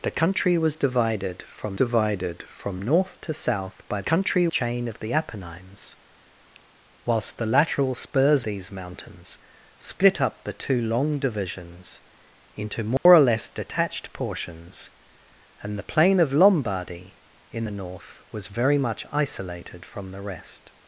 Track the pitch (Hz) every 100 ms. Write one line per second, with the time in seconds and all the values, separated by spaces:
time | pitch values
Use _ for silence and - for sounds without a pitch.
0 | 110 - 170 196 180 170 160 - 135 123
1 | 113 107 98 90 - - 107 98 120 117
2 | 107 101 92 85 - - 101 92 101 165
3 | 185 - - 147 - 104 95 - - 101
4 | - 165 196 180 170 - 120 123 120 107
5 | 110 143 - 104 87 85 95 98 - -
6 | - - - - - - - _ _ _
7 | - 113 - - 110 127 160 - 131 127
8 | - 139 139 147 113 101 95 98 90 90
9 | - 90 87 - - - - - - -
10 | 185 - 127 - - - - 127 113 117
11 | 151 147 131 107 92 - 85 87 92 -
12 | - - - - - - 110 - 107 127
13 | 180 175 131 110 - - 98 - 165 -
14 | - - 120 87 - 82 87 - - -
15 | - - - - - - 104 104 - -
16 | 180 190 147 139 196 180 113 95 90 87
17 | 92 - _ - _ 117 110 101 92 92
18 | - - - 110 - 104 131 147 127 110
19 | - 143 143 - 95 87 - 87 - -
20 | 95 98 101 87 - - - -